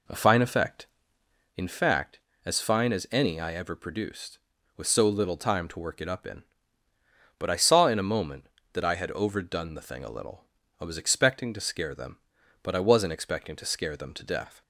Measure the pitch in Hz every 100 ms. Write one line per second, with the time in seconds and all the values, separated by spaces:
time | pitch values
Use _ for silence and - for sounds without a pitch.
0 | _ 92 110 117 120 123 - - - _
1 | _ _ _ _ _ - 92 - 170 78
2 | 71 - _ _ - - - 110 120 98
3 | - 123 123 80 82 85 90 82 - 82
4 | 101 - - - _ _ _ - 92 -
5 | 107 104 95 85 120 98 85 - 82 -
6 | 80 92 - - _ _ _ _ _ _
7 | _ _ _ _ 85 87 - 165 165 107
8 | 95 110 80 69 _ _ _ - 85 87
9 | 90 - 104 101 87 87 82 78 - 64
10 | 60 57 - - _ _ _ _ 82 80
11 | - - 135 - 123 101 - - 78 69
12 | 62 - _ _ _ _ - 92 98 117
13 | 92 80 - 78 - 76 - - 82 73
14 | 80 - - 85 - -